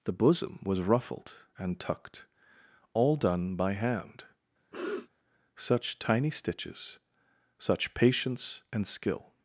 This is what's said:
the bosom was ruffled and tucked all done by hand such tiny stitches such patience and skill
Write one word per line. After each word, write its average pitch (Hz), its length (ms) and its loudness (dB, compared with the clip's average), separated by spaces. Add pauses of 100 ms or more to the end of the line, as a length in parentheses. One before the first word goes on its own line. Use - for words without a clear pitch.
the 95 80 0
bosom 127 500 4
was 95 180 0
ruffled - 640 0 (140)
and 90 200 -4
tucked - 460 -8 (680)
all 135 220 4
done 92 400 2
by 92 180 0
hand 110 500 -4 (1300)
such - 460 -2
tiny 131 320 2
stitches - 680 -6 (640)
such - 340 0
patience - 800 2
and 107 120 -2
skill - 480 -4 (140)